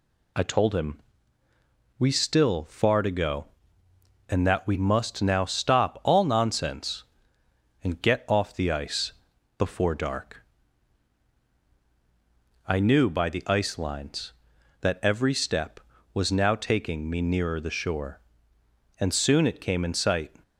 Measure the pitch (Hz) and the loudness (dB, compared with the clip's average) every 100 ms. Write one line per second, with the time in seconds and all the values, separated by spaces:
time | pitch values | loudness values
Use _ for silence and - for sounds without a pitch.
0 | _ _ _ - 90 - 107 98 78 73 | _ _ _ -4 0 2 2 0 -4 -8
1 | _ _ _ _ _ _ _ _ _ _ | _ _ _ _ _ _ _ _ _ _
2 | 131 131 - 156 139 85 76 - 107 107 | 0 0 0 2 2 0 -6 0 4 4
3 | 101 87 78 71 - _ _ _ _ _ | 2 -2 -2 -2 -8 _ _ _ _ _
4 | _ _ - 92 92 95 - 95 95 107 | _ _ -4 0 2 2 0 0 2 2
5 | 117 - 98 95 92 - - 127 98 - | 0 -2 0 0 0 -4 2 2 2 -2
6 | - 180 185 113 113 - - 69 - - | 2 2 2 2 0 -2 -6 -6 -10 -12
7 | _ _ _ _ _ _ _ _ 95 82 | _ _ _ _ _ _ _ _ -6 0
8 | 113 127 - 104 98 - 90 76 73 - | 0 0 0 0 0 -4 -2 -2 -4 -6
9 | - - _ _ _ _ 98 - 90 78 | -8 -12 _ _ _ _ -4 0 -2 -2
10 | 73 65 - - _ _ _ _ _ _ | -6 -6 -12 -20 _ _ _ _ _ _
11 | _ _ _ _ _ _ _ _ _ _ | _ _ _ _ _ _ _ _ _ _
12 | _ _ _ _ _ _ - 95 101 143 | _ _ _ _ _ _ -2 2 4 4
13 | 117 82 85 85 - 101 98 - 78 71 | 4 2 -2 -2 0 0 0 -6 -6 -6
14 | 73 - - _ _ _ _ _ 92 90 | -10 -12 -14 _ _ _ _ _ -2 0
15 | 104 104 131 135 - 85 76 - _ _ | 0 0 -2 -2 -2 -2 -4 -12 _ _
16 | _ - 92 95 98 107 - 110 - 80 | _ -4 0 2 2 2 0 -2 -2 -6
17 | 78 85 87 90 85 80 80 - 90 78 | -4 -2 0 0 0 -2 -6 -6 -4 -6
18 | 71 - _ _ _ _ _ _ _ _ | -8 -12 _ _ _ _ _ _ _ _
19 | 98 - - 147 151 - - 90 87 85 | -2 0 2 4 2 0 -4 -2 -2 -2
20 | 107 87 76 - _ | 0 -2 -4 -16 _